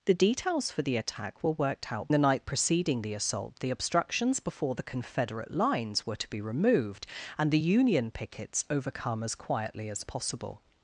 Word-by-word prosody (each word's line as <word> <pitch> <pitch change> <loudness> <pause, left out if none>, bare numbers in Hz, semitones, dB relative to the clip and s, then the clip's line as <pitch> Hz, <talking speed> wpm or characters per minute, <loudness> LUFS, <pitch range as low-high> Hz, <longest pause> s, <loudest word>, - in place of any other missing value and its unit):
The 195 - +7
details 260 - +2
for - - -1
the 135 -5 0
attack 110 -2 -5
were 160 - +3
worked 145 -5 -2
out 110 +4 -5
the 150 - +6
night 135 -3 +4
preceding 150 -2 +2
the 105 0 -5
assault, 105 +4 -2
the 130 -1 -2
obstructions 235 - +2
before 150 -7 -3
the - - -6
Confederate 120 -3 -4
lines 110 -3 +1
were 110 -2 -4
to - - -4
be 110 - -6
removed 110 - +2 0.3
and 150 0 +2
the 155 - +6
Union 170 - +4
pickets 95 - -4
overcome 130 -5 -2
as 115 - -2
quietly 110 0 -4
as 105 -2 -5
possible. - - -5
130 Hz, 175 wpm, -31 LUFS, 110-165 Hz, 0.3 s, The